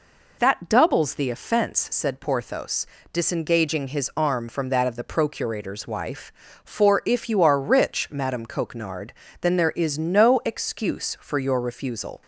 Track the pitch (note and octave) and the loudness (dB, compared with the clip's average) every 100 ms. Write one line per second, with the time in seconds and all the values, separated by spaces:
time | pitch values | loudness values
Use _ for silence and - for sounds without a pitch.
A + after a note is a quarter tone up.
0 | _ _ _ _ B3+ - - A3 F4 B3+ | _ _ _ _ 0 0 2 6 6 4
1 | D3 - C3 A#2 - A#3 B2 - - - | 0 -2 -4 -4 -2 0 0 -4 -6 -4
2 | C#3+ C3 - B2+ - F2 - - - - | -4 -4 -2 -2 -2 -10 -6 -8 -8 -16
3 | - E3+ E3 E3+ D#3 E3+ D#3+ D#3 C3+ C#3+ | -6 -4 -2 -2 2 2 2 -2 -2 -4
4 | C3 - D3+ B2+ A#2 - C3 B2+ B2+ A#2 | -4 -2 0 0 -4 -6 0 0 0 -2
5 | - - D3+ - A#2+ G#2+ F#2+ G#2 - G#2 | -4 0 -2 -2 -4 -4 -8 -10 -6 -6
6 | E2+ C#3 - _ - - - - G3+ G3+ | -6 -8 -14 _ -20 -20 -20 2 4 4
7 | - A#3+ - G#3+ E3 C#3+ C#3 C4 E3+ - | 2 0 0 4 4 4 4 4 4 -2
8 | - C#3 C3 B2 A2+ - B2 A#2 G#2 F#2 | -6 -2 -2 -2 -4 -6 -4 -6 -6 -8
9 | G#2+ - - - F3 F3+ D#3+ - D#3+ C#3+ | -10 -14 -20 -4 0 2 0 0 -2 -2
10 | D#3+ F#3+ A#3 B3+ - - - - G#3 - | 0 4 6 4 0 -6 -10 -4 -4 -4
11 | - - - C#3+ C3+ B2+ B2 - C3 A2+ | -8 -12 -4 -2 0 0 -2 -4 -6 -6
12 | - - | -10 -12